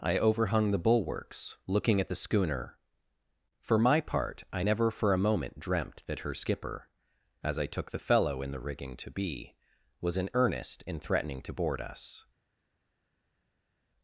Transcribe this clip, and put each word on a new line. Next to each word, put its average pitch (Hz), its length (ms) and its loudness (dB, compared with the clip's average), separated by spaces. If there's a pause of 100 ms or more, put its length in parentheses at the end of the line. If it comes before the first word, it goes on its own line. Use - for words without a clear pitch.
I 90 140 2
overhung 110 540 4
the 98 80 2
bulwarks, 85 760 0 (100)
looking 101 340 4
at - 80 -2
the - 80 -2
schooner. 80 640 0 (840)
For - 180 2
my 131 220 6
part 64 540 -4
I 90 100 0
never 107 300 2
for 101 240 2
a 92 40 4
moment 95 400 0
dreamt 82 500 -2
that 76 120 -4
her 71 160 -6
skipper, - 540 -4 (560)
as 76 120 -2
I 76 100 -2
took - 260 -6
the - 120 -8
fellow 78 360 2
in 67 100 -4
the 67 80 -4
rigging 65 380 -8
to - 140 -10
be, 71 440 -6 (460)
was 87 160 0
in 95 160 0
earnest 104 520 0
in 85 140 -6
threatening 76 440 -2
to - 100 -8
board 76 260 -2
us. - 460 -8 (1800)